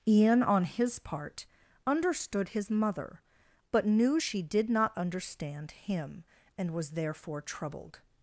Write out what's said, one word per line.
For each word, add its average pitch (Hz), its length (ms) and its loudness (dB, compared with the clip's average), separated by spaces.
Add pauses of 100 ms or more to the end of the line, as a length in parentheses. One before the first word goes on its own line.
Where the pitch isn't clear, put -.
Ian 220 340 6
on 196 220 4
his 240 340 -2
part - 480 -10 (400)
understood 294 640 0
his 208 220 -4
mother, 214 500 -2 (500)
but 220 140 4
knew 233 340 4
she 214 240 -2
did 208 280 0
not 220 280 0
understand 160 760 -8
him, 156 500 -6 (340)
and 175 160 -4
was 160 180 -4
therefore 156 500 -6
troubled. - 580 -10 (240)